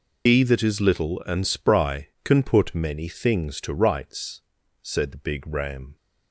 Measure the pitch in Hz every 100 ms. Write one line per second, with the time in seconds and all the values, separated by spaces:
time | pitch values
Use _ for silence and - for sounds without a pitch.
0 | _ _ 120 123 123 120 110 104 98 87
1 | 80 90 - 90 92 - - 104 73 69
2 | 69 _ - 139 131 110 90 85 80 73
3 | 85 - 123 104 76 69 - 76 107 73
4 | - - - - _ _ _ _ - -
5 | 71 71 - 73 71 73 71 69 65 71
6 | _ _ _